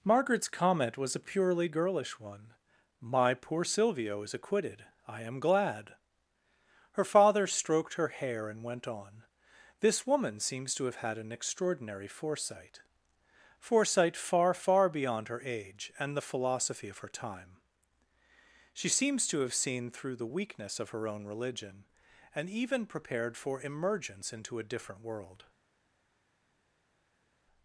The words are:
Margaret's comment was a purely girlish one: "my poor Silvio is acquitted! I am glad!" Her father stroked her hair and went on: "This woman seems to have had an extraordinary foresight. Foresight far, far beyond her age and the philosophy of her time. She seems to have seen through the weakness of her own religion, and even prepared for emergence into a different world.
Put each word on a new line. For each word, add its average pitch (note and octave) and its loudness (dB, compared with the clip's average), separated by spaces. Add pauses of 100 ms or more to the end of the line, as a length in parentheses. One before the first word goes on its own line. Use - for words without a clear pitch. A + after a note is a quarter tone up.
Margaret's A#3+ 2
comment E3 2
was C3+ -2
a C#3+ -4
purely F3+ 2
girlish D#3+ -2
one: G#2+ -14 (460)
"my B2+ 4
poor D#3+ -4
Silvio B2 0
is G#2 -8
acquitted! C#3 -2 (240)
I A2+ -10
am A#2+ -8
glad!" D3 2 (1000)
Her G3 2
father G#3 8
stroked D#3+ 0
her D#3+ 0
hair A#2 -4
and A2 -10
went A#2+ -8
on: G#2+ -10 (540)
"This G#3+ 4
woman G#3 2
seems C3 -4
to C#3 -2
have B2 -2
had A2 -4
an A2 -10
extraordinary A#2 -4
foresight. - -8 (760)
Foresight G3+ 4
far, F3 4
far F#3+ 6
beyond B2+ 0
her A#2 -6
age G#2+ -8
and C#3+ -2
the C#3+ -4
philosophy B2+ -2
of G2 -14
her G#2 -12
time. F#2 -12 (1160)
She - -4
seems C4+ 2
to D#3 0
have B2 0
seen B2 -2
through C3 -8
the A#2 -6
weakness D3 -8
of G#2+ -6
her A2 -6
own G#2 -8
religion, G#2+ -8 (500)
and D#3 -6
even A#3 -4
prepared A#2 -4
for C3+ -6
emergence D3 -4
into A#2 -10
a A2 -6
different G#2 -8
world. G2+ -10 (2250)